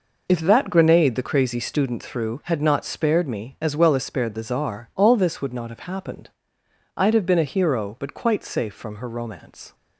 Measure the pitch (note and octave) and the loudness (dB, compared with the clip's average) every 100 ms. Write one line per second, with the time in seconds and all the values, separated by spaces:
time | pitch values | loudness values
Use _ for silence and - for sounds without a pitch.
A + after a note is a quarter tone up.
0 | _ _ - E3+ D#3+ A#3 - E3+ D#3+ E3+ | _ _ -2 0 4 4 4 4 6 6
1 | D3 A#2 - C#3+ C3 A#2+ - D3 C3+ A#2+ | 4 0 0 0 0 -2 -4 -2 -2 -4
2 | - B2 A2 A#2 - D#3+ D3+ C#3+ - - | -6 -4 -4 -6 -4 -2 0 0 -4 -4
3 | D3 E3 D#3+ G#2 A#2 - D#3+ C#3+ E3 C3+ | 0 0 0 -6 -8 -6 -4 2 2 2
4 | - C#3 A#2 G#2+ A2+ B2 C#3+ G#2 A#2 - | -2 -4 -2 -4 -4 -4 -4 -6 -10 2
5 | G#3 A#3+ F3+ - C3 B2 A#2 A#2 - F#3+ | 4 4 0 -2 -6 -6 -8 -10 -8 -8
6 | - A2+ A2+ _ _ _ _ _ _ - | -8 -12 -16 _ _ _ _ _ _ 0
7 | G3 A3 F3+ F3 D3+ F#3+ F3+ B2 G2+ A#2 | 2 2 2 2 2 0 2 0 -2 -6
8 | C#3 - A#3 G#3+ - D#3 A2 - A2 G#2 | -10 -4 -2 -2 -2 -4 -4 -6 -10 -8
9 | A#2+ A#2 A#2 F2+ - - - _ _ | -8 -6 -8 -10 -16 -20 -20 _ _